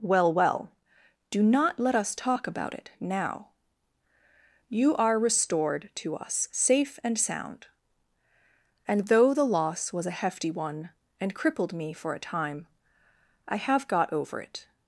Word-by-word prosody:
"Well, 185 -4 +4
well, 180 +1 +2 0.6
do 205 0 +1
not 275 +8 +4
let 255 +1 +2
us 220 -2 +1
talk 255 +1 -1
about - - -6
it, - - -14
now. 190 +1 -4 1.2
You 255 +6 +3
are 225 0 +3
restored 205 -7 +2
to - - -5
us, - - -2
safe 285 +3 +3
and 230 -2 -1
sound; 240 - -2 1.2
and 205 -1 0
though 235 +4 +7
the 295 +1 +3
loss 165 - 0
was 175 -1 -4
a 180 - -3
hefty 185 -2 -3
one, 155 +1 -7 0.3
and 195 0 -4
crippled 225 - -1
me 155 -2 -6
for 160 0 -6
a - - -10
time, 155 -1 -5 0.8
I - - -3
have 270 +5 0
got 170 -3 +1
over 150 -2 -4
it. - - -13
205 Hz, 150 wpm, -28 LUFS, 170-245 Hz, 1.2 s, though